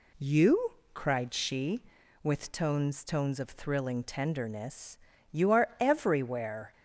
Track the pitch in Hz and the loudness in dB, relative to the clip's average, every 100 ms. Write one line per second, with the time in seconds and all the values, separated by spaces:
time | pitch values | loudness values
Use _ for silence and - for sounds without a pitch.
0 | _ - 139 151 180 381 480 - _ - | _ -8 2 6 6 6 2 -8 _ -6
1 | 151 131 123 - - 131 139 226 - _ | -2 0 -2 -6 -4 -4 -2 -4 -8 _
2 | _ _ 151 143 - - 160 147 143 143 | _ _ -2 -2 -4 -4 -2 0 -2 -4
3 | - 156 139 135 131 - - 143 127 123 | -4 -2 -2 -4 -8 -8 -4 -2 -2 -4
4 | 120 - 147 151 113 107 117 - - - | -4 -4 -4 -2 -4 -6 -10 -12 -20 -20
5 | - _ _ 151 190 226 233 - 254 302 | -20 _ _ 0 4 4 2 0 2 2
6 | 202 147 123 123 110 110 110 _ | 2 2 0 -4 -6 -8 -12 _